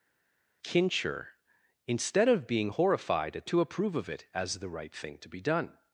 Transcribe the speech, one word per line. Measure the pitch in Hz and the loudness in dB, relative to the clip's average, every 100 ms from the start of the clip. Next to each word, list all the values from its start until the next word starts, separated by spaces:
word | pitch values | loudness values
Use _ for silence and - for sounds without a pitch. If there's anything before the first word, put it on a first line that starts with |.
| _ _ _ _ _ _ | _ _ _ _ _ _
"Kincher" | - 175 180 - 80 69 - _ _ _ _ _ - | 2 4 4 0 -2 -6 -10 _ _ _ _ _ -4
instead | 120 - 185 240 | -4 2 4 6
of | 220 113 | 4 2
being | 113 104 | 0 2
horrified | 101 190 151 - 85 78 80 | 2 2 2 2 0 0 -6
at | - | 0
to | 170 | 0
approve | 165 - 208 | 2 0 -2
of | 156 87 | -2 -4
it | 76 - | -10 -6
as | 92 92 92 | -6 -4 -6
the | 92 | -6
right | 80 78 | -8 -8
thing | - 78 73 | -10 -12 -12
to | 78 | -12
be | 90 | -4
done. | 117 165 131 _ _ | 0 0 -2 _ _